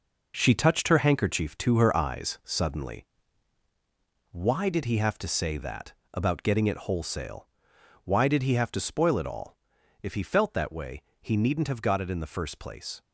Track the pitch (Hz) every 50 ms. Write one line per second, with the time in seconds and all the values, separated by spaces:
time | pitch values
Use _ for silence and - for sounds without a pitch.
0 | _ _ _ _ _ _ - - - 135 113 - - 160 160 - - - 170 151
1 | - 147 143 - 107 87 - - 82 76 - - - 123 120 113 117 110 - 82
2 | 76 67 60 - - - - - _ - - - - 78 71 78 67 60 57 -
3 | - _ _ _ _ _ _ _ _ _ _ _ _ _ _ _ _ _ _ _
4 | _ _ _ _ _ _ - 87 90 107 131 160 202 196 165 170 143 117 120 104
5 | 110 107 - - - 92 - - 90 80 78 71 64 64 55 52 - - - _
6 | _ _ - 92 87 95 87 - _ 107 104 110 107 104 87 - - - 95 87
7 | 78 - - - 62 - 50 - - _ _ _ _ _ _ _ - - - _
8 | _ 92 95 107 127 139 147 143 127 135 127 120 120 - - 98 - - - -
9 | 160 170 135 95 71 64 57 53 50 - _ _ _ _ _ _ _ _ _ _
10 | - 95 - 107 92 - - 196 214 196 - 92 78 - 78 80 73 64 65 -
11 | _ _ _ _ _ - 113 104 107 123 147 151 151 135 135 113 - 110 98 95
12 | 95 87 92 85 78 - - 95 82 76 - _ - - 55 - - - - -
13 | _ _